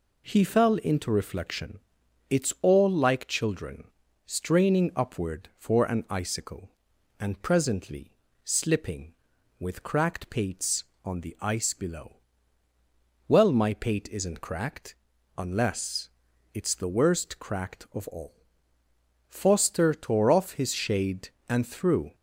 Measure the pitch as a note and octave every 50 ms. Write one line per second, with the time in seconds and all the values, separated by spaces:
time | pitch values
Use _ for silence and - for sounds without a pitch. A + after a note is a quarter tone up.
0 | _ _ _ _ _ - - G#3 F#3+ - - A3 A#3 A3+ A3 F3 - D#3+ D3+ D3
1 | - B2 A2 G#2 - - - F#2 D#2+ - - - - - F2+ G2 _ _ _ _
2 | _ _ _ _ _ _ C3+ C3+ C3 - - _ - F#3 F#3 G3 G3 G3 F#3+ D#3+
3 | C3 B2+ C3 C3 - - - - A2+ A2 F#2+ - D#2 C#2 C#2+ D2+ - _ _ _
4 | _ _ _ _ _ - - - - - D#3 F3 F#3+ G3 F#3+ F#3 F3+ E3 - -
5 | B2+ - - - F2 E2 D#2+ D#2+ - - _ _ - - A2 A#2 A#2+ - A#2 A2+
6 | - _ G2+ F#2+ F2+ - - - - - - - F#2 - _ _ _ _ _ _
7 | _ _ _ _ G#2+ G2+ G2+ _ - - F3 F3 D3 C3+ G#2+ F2+ - - D2 C#2+
8 | - - _ _ _ _ _ _ _ - - - - D#3 D#3+ D3+ - - E2 C#2
9 | C#2+ D#2+ _ _ _ _ _ _ _ _ _ _ F2+ F2+ F2 - _ - - D3
10 | D#3+ E3+ - - - _ - A#2+ G#2 F#2+ F#2 _ - - - - - _ _ _
11 | _ G2 F2+ F2 E2 E2+ - _ - G#2 A2 A2+ - - - _ G2 F2 D#2+ D#2
12 | D#2 - - _ _ _ _ _ _ _ _ _ _ _ _ _ _ _ _ _
13 | _ _ _ _ _ - C3 F#3 A3 G3+ C#3 A2+ G#2+ G#2+ G#2 - - A#2 G#2+ G2+
14 | - - - G#2 G2 F2+ D#2+ - - - F2+ E2+ A2+ C#3+ - - _ - - _
15 | _ _ _ _ _ _ _ - F#2 F2+ F#2 G#2 A#2+ G#2 - - - - - -
16 | - _ _ _ _ _ _ _ _ _ _ A2 - - - - F#2+ F2+ F2+ A2
17 | C#3 E3+ F3+ - - _ - _ - - G#2+ F#2+ F#2 - - _ - _ - -
18 | G2 - - F2 D2+ - _ _ _ _ _ _ _ _ _ _ _ _ _ _
19 | _ _ _ _ _ _ - - - F#3+ G3+ G3+ - - - - E3+ D#3+ D3 -
20 | - - A#2 G#2+ G#2+ A#2+ D3+ F#3+ F#3 - - - C3+ A#2 - - - - G#2+ G2
21 | F#2+ F#2+ F#2+ F#2+ - - _ _ _ - A#2+ B2 A#2+ - - - - F3+ D#3 F#2+
22 | D2 - _ _